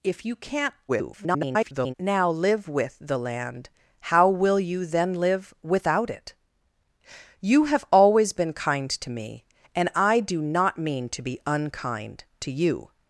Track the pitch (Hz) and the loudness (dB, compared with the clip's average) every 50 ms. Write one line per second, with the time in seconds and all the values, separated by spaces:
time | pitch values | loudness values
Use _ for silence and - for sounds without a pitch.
0 | - 196 175 - - 226 240 _ - - 277 294 285 277 - _ _ - - 107 | -4 -4 -6 -4 -8 -10 -8 _ -10 -8 -4 -4 -4 -4 -6 _ _ -2 -2 -2
1 | - - - - 202 160 180 143 156 135 127 - - - 139 135 127 131 127 - | -2 -4 -10 -8 -4 -2 -2 -2 -2 -2 0 0 -2 -2 -4 -4 -4 -4 -4 -4
2 | 180 196 196 196 185 175 160 160 180 196 214 214 202 165 143 143 117 127 - _ | -2 0 2 2 2 2 0 2 2 2 0 0 -2 -4 -2 -2 -2 -2 -6 _
3 | 151 143 139 127 120 120 120 120 123 123 123 127 131 - _ _ _ _ _ _ | -6 -4 -4 -2 -2 -4 -4 -6 -6 -8 -10 -14 -18 -18 _ _ _ _ _ _
4 | - - 170 170 180 190 190 180 190 196 196 196 190 170 180 185 185 160 160 165 | -6 2 6 6 6 6 6 4 2 2 2 2 0 -2 -4 -4 -4 -2 0 0
5 | 175 185 185 175 175 180 190 190 190 - - _ - 160 185 190 - 160 156 190 | 0 0 0 0 2 0 0 0 -4 -14 -20 _ -2 -2 -2 0 2 2 0 0
6 | 233 - 110 - _ - - _ _ _ _ _ _ _ _ _ _ _ _ _ | -2 -4 -8 -12 _ -20 -20 _ _ _ _ _ _ _ _ _ _ _ _ _
7 | _ - - - - - _ _ - 196 247 294 302 294 294 277 - _ - 190 | _ -20 -20 -20 -20 -20 _ _ 0 4 4 4 4 4 0 -2 2 _ 8 8
8 | 196 202 214 226 220 202 - - 170 165 151 - - 156 143 139 135 131 - - | 8 8 6 4 2 2 0 -4 -4 -4 -4 -4 -2 -2 -2 -2 -2 -6 -6 -8
9 | - 131 120 117 107 113 110 117 _ _ _ _ _ _ _ 175 175 - - 165 | -8 -10 -8 -10 -10 -12 -14 -16 _ _ _ _ _ _ _ -2 -2 0 0 2
10 | 196 208 226 240 214 - 180 160 151 151 156 175 185 196 - - 160 156 143 131 | 2 4 4 2 2 0 -4 -4 -2 0 0 0 0 0 -2 -4 -4 -4 -4 -4
11 | 123 120 - - 123 127 127 - _ 143 147 147 151 147 - - - 127 117 110 | -6 -8 -10 -8 -8 -8 -8 -6 _ -4 -2 -2 -2 -6 -8 -8 -6 -6 -6 -6
12 | 107 110 - - - _ _ _ - 147 131 139 170 170 123 62 - _ _ _ | -8 -12 -16 -18 -20 _ _ _ -10 -8 -4 0 0 0 0 -2 -6 _ _ _
13 | _ | _